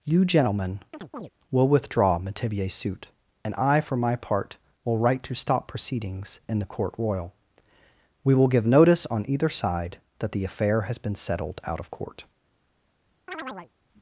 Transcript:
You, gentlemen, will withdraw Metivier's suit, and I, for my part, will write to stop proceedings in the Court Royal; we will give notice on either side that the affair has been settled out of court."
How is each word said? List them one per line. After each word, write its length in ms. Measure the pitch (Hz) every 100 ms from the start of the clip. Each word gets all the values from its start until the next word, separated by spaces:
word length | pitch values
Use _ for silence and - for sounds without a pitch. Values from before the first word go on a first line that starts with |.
You, 220 | - 170
gentlemen, 540 | 185 165 123 101 92 98 - - - 254 165 _ _
will 160 | 127 135
withdraw 520 | 143 - - 95 87
Metivier's 560 | 92 - 113 101 95
suit, 320 | - 104 90 - _ _ _
and 120 | 107
I, 260 | 101 135 147
for 160 | 151 123
my 180 | 120
part, 420 | 120 - 101 - - _ _
will 140 | 120 113
write 260 | 117 131
to 100 | -
stop 340 | 127 - 127 -
proceedings 720 | - - 110 104 92 104 - -
in 100 | 110
the 60 |
Court 280 | 98 - 95 -
Royal; 340 | 113 95 87 _ _ _ _ _ _ _ _ _
we 100 | 135
will 140 | 131 131
give 180 | 123 110
notice 400 | 135 165 170 -
on 180 | 113 104
either 200 | 139 160
side 500 | - 95 87 87 - _ _
that 140 | 110
the 100 | 104
affair 380 | 95 - 104 110
has 180 | 98 113
been 160 | 104
settled 460 | 101 - 85 78 -
out 140 | - 85
of 100 | -
court." 360 | - - - - _ _ _ _ _ _ _ _ _ - 311 262 196 170 _ _ _